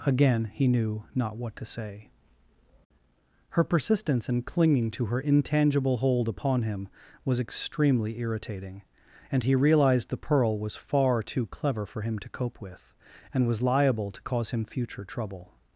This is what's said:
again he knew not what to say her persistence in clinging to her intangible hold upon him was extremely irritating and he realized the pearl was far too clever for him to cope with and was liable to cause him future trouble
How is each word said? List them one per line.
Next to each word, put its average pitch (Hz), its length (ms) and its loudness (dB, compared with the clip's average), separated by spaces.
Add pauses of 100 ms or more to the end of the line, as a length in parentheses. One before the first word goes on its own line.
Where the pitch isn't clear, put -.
again 127 480 2
he 135 140 2
knew 110 360 0 (100)
not 110 240 -2
what 117 200 -8
to - 80 -10
say 107 440 -10 (1400)
her 170 140 2
persistence 156 680 0
in 120 140 0
clinging 143 480 2
to 110 160 -4
her 117 120 -2
intangible 143 760 2
hold 123 300 2
upon 127 360 0
him 101 240 -4 (380)
was 127 140 0
extremely 120 800 0
irritating 98 640 -6 (500)
and 131 120 2
he 131 120 2
realized 135 560 4
the 123 80 -2
pearl 117 420 0
was 107 180 -6
far 131 460 0
too - 240 -4
clever 113 400 -4
for - 140 -8
him 110 180 -2
to - 100 -10
cope - 320 -6
with 92 320 -16 (400)
and 127 140 2
was 117 160 0
liable 123 480 2
to - 120 -18
cause 120 280 -2
him 113 140 -2
future 117 400 -6
trouble 101 480 -10 (220)